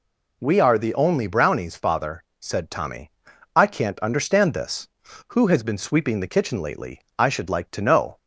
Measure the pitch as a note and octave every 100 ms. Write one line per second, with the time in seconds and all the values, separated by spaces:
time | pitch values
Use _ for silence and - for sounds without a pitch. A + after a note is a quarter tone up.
0 | _ _ _ _ B2 G3 C3+ A2 A2+ B2
1 | D#3+ D#3 G#2 G#2+ D#3+ D3 E2+ - F#2+ D#2+
2 | D#2 D#2+ _ _ - G2 E2 G2+ C#2+ A#1+
3 | - _ _ _ _ D#3+ G3+ - G#2+ -
4 | G#2+ C#3 - G3 F#3+ D2+ B1+ - - _
5 | _ - _ A#3 A3 D#3+ A2 G#2 - D3+
6 | C#3 G#2+ F#2 G3 - G#2 D2+ - B1+ B1
7 | _ - B2+ C#3 F2+ F2 - - G#2 D3
8 | B1+ -